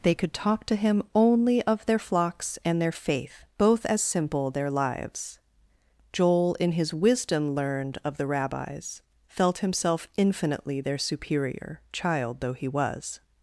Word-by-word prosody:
They 170 -2 +5
could 170 -1 -3
talk 215 +1 0
to 225 - +1
him 210 -1 +2
only 235 +2 +6
of 220 0 0
their 225 -1 +3
flocks 175 -4 -1
and 170 0 +1
their 165 0 +2
faith, 150 -5 -4
both 220 +2 +5
as 215 -1 +2
simple 150 -8 0
their 140 +1 -2
lives. 140 -2 -4 0.7
Joel, 175 -1 +4
in 175 -1 +1
his 165 -1 -1
wisdom 165 - +2
learned 135 -1 -3
of 145 -1 -4
the 140 - -2
Rabbis, 135 - -4 0.3
felt 180 -1 +1
himself 180 -4 0
infinitely 155 -8 0
their 140 +1 -3
superior, 145 +1 -3
child 135 -8 -2
though 125 -1 -3
he 130 +1 -7
was. 140 +1 -3
165 Hz, 150 wpm, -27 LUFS, 140-200 Hz, 0.7 s, only